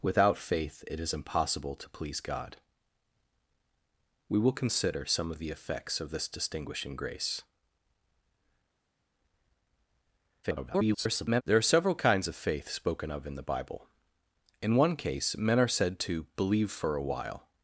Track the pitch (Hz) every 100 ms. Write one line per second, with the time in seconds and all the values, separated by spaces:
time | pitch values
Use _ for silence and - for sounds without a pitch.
0 | 95 95 101 - - 85 78 - - 78
1 | 82 78 - 85 78 76 69 69 - -
2 | 76 69 - 67 - - _ _ _ _
3 | _ _ _ _ _ _ _ _ _ _
4 | _ _ _ 104 120 135 123 - 95 71
5 | 71 - 82 78 78 - - 76 - -
6 | 78 78 - - - - 69 - - 76
7 | 69 - - - - _ _ _ _ _
8 | _ _ _ _ _ _ _ _ _ _
9 | _ _ _ _ _ _ _ _ _ _
10 | _ _ _ _ - 78 64 196 110 104
11 | 113 - 107 117 - 110 - 165 190 156
12 | 131 98 85 - - 73 - - 87 80
13 | 78 73 71 69 69 65 65 - - _
14 | _ _ _ _ _ _ 107 120 160 156
15 | - 69 - - 110 120 123 - 90 90
16 | - 82 80 - 95 107 104 - 80 73
17 | 69 64 58 - _ _